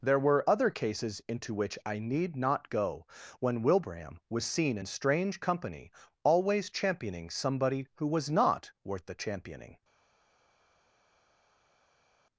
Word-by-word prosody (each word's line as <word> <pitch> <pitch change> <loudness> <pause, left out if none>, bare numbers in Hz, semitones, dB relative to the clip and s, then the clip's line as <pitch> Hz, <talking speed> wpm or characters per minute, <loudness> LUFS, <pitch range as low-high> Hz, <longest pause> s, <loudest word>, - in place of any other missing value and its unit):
There 135 0 +5
were 145 +1 +5
other 250 +5 +5
cases 105 -1 -3
into 115 0 -5
which 105 -1 -2
I 105 0 -3
need 145 - -1
not 130 +2 0
go - - -1 0.3
when 120 -2 0
Wilbraham 85 - +1
was 115 0 -1
seen 135 -5 +1
in 95 - -7
strange 170 - 0
company, 175 - -3 0.3
always 185 +6 +4
championing 100 - -3
somebody 135 - 0
who 150 - -2
was 150 -1 0
not 155 - +3
worth 95 -4 -7
the - - -9
championing. - - -8
135 Hz, 125 wpm, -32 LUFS, 105-160 Hz, 0.3 s, There